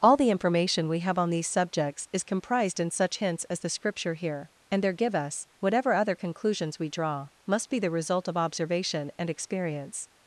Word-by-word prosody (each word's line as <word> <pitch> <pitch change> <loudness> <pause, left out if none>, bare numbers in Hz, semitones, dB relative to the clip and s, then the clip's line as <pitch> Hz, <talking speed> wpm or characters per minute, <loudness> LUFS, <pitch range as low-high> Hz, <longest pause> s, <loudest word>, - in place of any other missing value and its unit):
All 245 +6 +11
the 270 -6 +5
information 175 -3 +3
we 165 +1 0
have 185 0 +1
on 175 -1 +3
these 165 -1 0
subjects 170 -6 0
is 190 -2 0
comprised 195 0 0
in 170 -1 +1
such 185 +1 +1
hints 175 -5 -1
as 175 -1 -3
the 175 - -3
Scripture 180 -2 -2
here 155 -3 -5 0.2
and 195 0 +3
there 195 -2 +2
give 235 +7 0
us: 145 -1 -2
whatever 235 +6 +3
other 205 -3 +3
conclusions 175 -2 -2
we 160 - -3
draw, 150 -3 -3 0.2
must 205 +3 +1
be 260 - 0
the 185 -4 +1
result 180 +3 0
of 180 - -3
observation 165 -2 0
and 170 0 -3
experience. 160 -3 -4
175 Hz, 200 wpm, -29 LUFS, 165-195 Hz, 0.2 s, All